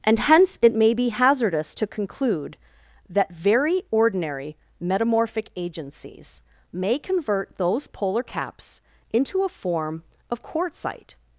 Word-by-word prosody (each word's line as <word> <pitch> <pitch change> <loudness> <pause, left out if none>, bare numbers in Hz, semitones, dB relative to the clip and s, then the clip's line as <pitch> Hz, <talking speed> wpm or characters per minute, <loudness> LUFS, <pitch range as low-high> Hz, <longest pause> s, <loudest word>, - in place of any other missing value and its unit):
And 220 +1 +4
hence 355 +5 +7
it 235 0 +8
may 220 +1 +5
be 245 +1 +1
hazardous 230 - +2
to 215 - -2
conclude 210 - -3 0.5
that 195 -3 +1
very 255 - +2
ordinary 160 -10 0 0.2
metamorphic 225 +4 0
agencies 165 - -8 0.3
may 190 +8 0
convert 290 - -2
those 190 +10 0
polar 205 +5 -2
caps - - -6 0.3
into 275 - +1
a 385 - 0
form 165 - -4 0.3
of 240 -1 -4
quartzite. 335 - -5
220 Hz, 120 wpm, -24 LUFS, 180-250 Hz, 0.5 s, it